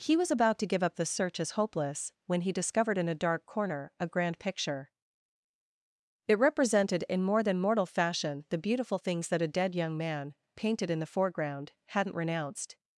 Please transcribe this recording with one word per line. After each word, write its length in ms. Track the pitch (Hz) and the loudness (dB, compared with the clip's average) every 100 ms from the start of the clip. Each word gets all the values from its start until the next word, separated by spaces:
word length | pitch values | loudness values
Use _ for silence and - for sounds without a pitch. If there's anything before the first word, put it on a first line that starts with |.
He 160 | - 320 | 4 4
was 140 | 359 | 4
about 260 | 262 226 214 | 4 4 4
to 80 | |
give 160 | 185 185 | 0 2
up 140 | 175 | 0
the 100 | - | 0
search 340 | 165 - 180 - | -2 0 -2 -2
as 120 | 160 | -4
hopeless, 600 | - 214 165 143 143 - _ | 0 0 0 -2 -4 -8 _
when 160 | - 175 | -2 0
he 100 | 180 | 0
discovered 460 | 185 170 220 226 190 | -2 0 2 2 2
in 100 | 170 | 0
a 60 | |
dark 340 | 165 170 165 - | 0 0 0 -4
corner 460 | 220 202 143 143 _ | -4 -2 -4 -6 _
a 80 | 170 | -4
grand 320 | 180 175 165 | 0 -2 -2
picture. 520 | 196 - - 139 135 _ _ _ _ _ _ _ _ _ _ _ _ _ - | -6 -4 -4 -4 -8 _ _ _ _ _ _ _ _ _ _ _ _ _ 0
It 120 | 208 | 4
represented 680 | 277 302 247 214 196 180 - | 4 4 4 4 2 0 0
in 120 | 185 | 0
more 220 | 190 214 | 2 2
than 160 | 208 180 | 2 0
mortal 260 | 190 226 180 | 2 2 0
fashion 600 | - 170 170 156 143 - | 0 0 0 -4 -6 -4
the 100 | 165 | -4
beautiful 400 | 202 254 233 190 | 0 -2 -2 -2
things 300 | - 170 165 | -2 -4 -2
that 160 | 170 | 0
a 60 | 165 | 0
dead 260 | 180 190 | 0 0
young 220 | 175 165 156 | 0 -2 -2
man, 400 | 165 151 143 - _ | -4 -4 -8 -14 _
painted 340 | - 220 220 175 | -4 -2 0 0
in 120 | 160 | -2
the 40 | |
foreground, 680 | 156 190 190 170 151 143 147 _ _ | -2 0 0 0 -4 -4 -10 _ _
hadn't 280 | 202 196 | -2 -2
renounced. 600 | 170 165 165 147 - - - _ | -2 -2 -2 -4 -8 -12 -14 _